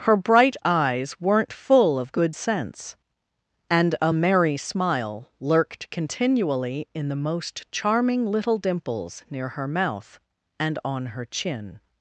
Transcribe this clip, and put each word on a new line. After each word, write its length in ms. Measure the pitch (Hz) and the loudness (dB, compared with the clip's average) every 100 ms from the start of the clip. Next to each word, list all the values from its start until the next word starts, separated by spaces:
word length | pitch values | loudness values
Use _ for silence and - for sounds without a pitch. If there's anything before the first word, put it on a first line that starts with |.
Her 100 | - | 4
bright 400 | 214 180 226 262 - | 4 6 6 6 2
eyes 560 | 175 170 139 123 139 - | 0 2 2 0 -4 -4
weren't 320 | 180 214 - | 0 2 0
full 460 | - - 269 190 135 | -10 4 6 6 2
of 140 | 123 | -2
good 220 | - 165 | 0 0
sense, 640 | 156 - 202 101 - - - _ _ _ _ _ _ _ | 0 -2 -2 -4 -10 -18 -20 _ _ _ _ _ _ _
and 280 | 170 170 - | 2 2 2
a 120 | 160 | 0
merry 480 | 160 170 190 165 143 | 2 2 4 2 0
smile 720 | - 190 185 139 110 107 123 _ | -6 -4 -2 -2 -4 -8 -14 _
lurked 480 | 135 160 - - - | 2 2 2 -6 -10
continually 1000 | - 156 - 254 254 170 135 123 135 - | -6 -6 -2 0 2 0 0 -2 -6 -8
in 160 | 160 143 | -6 -4
the 60 | |
most 500 | 143 151 170 - - - | -4 -2 -4 -6 -14 -12
charming 540 | - 208 226 247 247 226 | -4 -2 0 0 0 -2
little 320 | 214 226 220 | -2 -2 -2
dimples 680 | 185 180 - 113 87 - _ | 0 -2 -4 -6 -6 -12 _
near 180 | 139 131 | -8 -8
her 180 | 143 139 | -6 -4
mouth 520 | 170 180 104 - - _ _ _ _ | -2 -2 -4 -12 -20 _ _ _ _
and 200 | 156 151 | -4 -2
on 220 | 135 135 127 | -4 -4 -6
her 180 | 110 | -8
chin. 560 | 117 - 190 123 104 85 _ _ | -10 -6 -6 -6 -10 -14 _ _